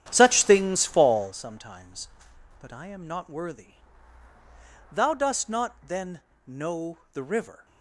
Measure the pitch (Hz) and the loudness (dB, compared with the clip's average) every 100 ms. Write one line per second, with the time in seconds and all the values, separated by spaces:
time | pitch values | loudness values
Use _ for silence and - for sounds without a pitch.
0 | - - 247 - - 196 190 185 - 175 | -2 6 6 6 6 6 6 -2 2 6
1 | 139 110 98 - 123 107 107 90 90 92 | 6 4 -2 -12 -14 -16 -18 -18 -18 -18
2 | - - - - - - 127 120 180 196 | -18 -20 -20 -20 -20 -20 -20 -16 -16 -14
3 | 165 175 170 151 175 139 92 _ - - | -10 -10 -8 -8 -8 -10 -20 _ -20 -20
4 | - - - - - - - - - 151 | -20 -20 -20 -20 -20 -20 -20 -20 -10 -2
5 | 269 294 277 254 - 226 240 - 143 180 | -2 0 -2 -2 -4 -4 -4 -8 -10 -8
6 | 185 175 _ _ - 135 156 170 165 165 | -8 -14 _ _ -18 -8 -6 -6 -8 -12
7 | _ - 131 220 196 - _ _ | _ -12 -4 -6 -6 -20 _ _